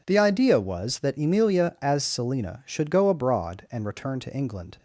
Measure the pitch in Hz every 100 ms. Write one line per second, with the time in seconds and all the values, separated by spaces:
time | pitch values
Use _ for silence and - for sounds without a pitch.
0 | - 202 208 196 262 139 95 87 110 -
1 | 139 135 151 196 220 180 170 - 139 143
2 | 139 - 120 131 101 - - - 151 180
3 | 196 170 127 117 85 90 - 120 104 -
4 | 135 131 - 139 135 98 87 -